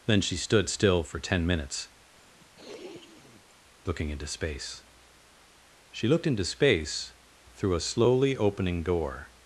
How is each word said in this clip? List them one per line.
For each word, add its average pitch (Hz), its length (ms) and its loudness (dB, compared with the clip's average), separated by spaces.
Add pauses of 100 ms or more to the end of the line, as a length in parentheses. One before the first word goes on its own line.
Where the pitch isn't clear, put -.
Then 104 160 4
she 90 160 -4
stood 101 320 2
still 90 340 2
for - 160 -10
ten 87 260 0
minutes, 82 440 -4 (2000)
looking 80 260 -4
into 73 160 -8
space. - 560 -8 (1080)
She - 160 -4
looked 165 200 2
into 104 180 0
space - 720 0 (380)
through 95 220 0
a 80 60 0
slowly 127 560 4
opening 95 460 0
door. 78 480 -2 (160)